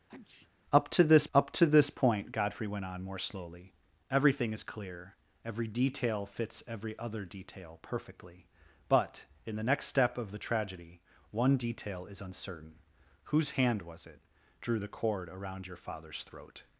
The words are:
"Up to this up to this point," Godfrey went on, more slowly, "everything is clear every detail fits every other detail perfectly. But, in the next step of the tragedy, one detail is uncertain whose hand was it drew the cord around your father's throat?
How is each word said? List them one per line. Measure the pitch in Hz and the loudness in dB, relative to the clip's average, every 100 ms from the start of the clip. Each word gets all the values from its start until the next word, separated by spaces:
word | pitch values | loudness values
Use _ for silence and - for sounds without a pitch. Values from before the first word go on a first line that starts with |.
| _ 269 - - - _ _ | _ -20 -18 -20 -20 _ _
"Up | 143 - | 4 4
to | - | 4
this | 156 156 - | 8 8 8
up | 135 - | 4 2
to | - 160 | 2 6
this | 151 135 | 8 6
point," | - 127 107 98 | 2 2 2 -2
Godfrey | 117 104 - 104 | -2 -2 -2 -4
went | 101 | -4
on, | 95 92 | -4 -6
more | 95 95 | -6 -6
slowly, | - 95 85 87 92 _ _ _ _ | -6 -6 -10 -12 -18 _ _ _ _
"everything | 135 143 131 117 | 4 4 4 -2
is | 107 | -2
clear | - 110 98 87 92 _ _ _ | -8 -8 -8 -10 -14 _ _ _
every | 117 110 113 | -8 -4 -2
detail | 107 135 135 120 107 101 | 2 0 2 -2 -2 -4
fits | - 113 - - | -6 -4 -6 -8
every | 113 110 107 | -8 -6 -6
other | 117 107 | -6 -6
detail | 92 98 92 101 85 85 | -8 -10 -12 -12 -14 -16
perfectly. | - 117 - - 92 90 _ _ - _ _ | -4 -4 -4 -16 -18 -18 _ _ -20 _ _
But, | 135 95 - - _ - | 4 4 -8 -12 _ -8
in | |
the | 107 | -4
next | 113 139 - | 0 0 2
step | - 123 - | 4 2 0
of | 107 | -8
the | 101 | -8
tragedy, | - 113 101 90 85 90 _ _ _ | -2 -2 -2 -8 -14 -20 _ _ _
one | 107 131 135 | 2 4 4
detail | 120 110 104 92 | 0 -4 -6 -8
is | 92 98 | -8 -8
uncertain | 92 92 - 82 80 80 _ _ _ _ | -6 -6 -6 -8 -12 -18 _ _ _ _
whose | - 156 147 | 0 2 2
hand | - 127 110 | 2 2 2
was | 85 82 85 | -4 -12 -14
it | 76 _ _ _ _ | -16 _ _ _ _
drew | - 113 | -2 -2
the | 104 | -2
cord | - 113 101 87 | -2 0 0 -6
around | 92 95 95 98 | -8 -8 -8 -10
your | 87 | -12
father's | - 80 80 - | -10 -10 -10 -12
throat? | - 76 73 - - | -12 -14 -16 -18 -20